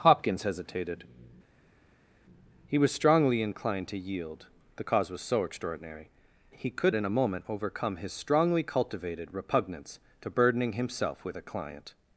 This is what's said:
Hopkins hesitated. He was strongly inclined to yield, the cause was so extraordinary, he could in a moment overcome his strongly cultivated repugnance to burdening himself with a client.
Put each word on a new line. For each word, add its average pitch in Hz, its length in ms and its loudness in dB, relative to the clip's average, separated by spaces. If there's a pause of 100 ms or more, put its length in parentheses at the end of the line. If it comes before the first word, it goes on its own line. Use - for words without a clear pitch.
Hopkins 120 400 6
hesitated. 87 640 -6 (1600)
He 147 120 0
was 143 160 4
strongly 151 480 6
inclined 101 480 -2
to 104 80 -6
yield, 90 500 -6 (300)
the - 80 -6
cause 101 260 2
was 90 100 -8
so 113 220 0
extraordinary, 80 680 -8 (460)
he 127 140 -4
could 180 240 0
in 107 120 -2
a 101 120 0
moment 98 300 0
overcome 104 480 -4
his 92 160 -8
strongly 165 500 0
cultivated 87 720 -4
repugnance 92 680 -2 (200)
to - 100 -8
burdening 123 440 2
himself 107 500 -4
with 92 140 -6
a 82 40 -10
client. 73 520 -10 (240)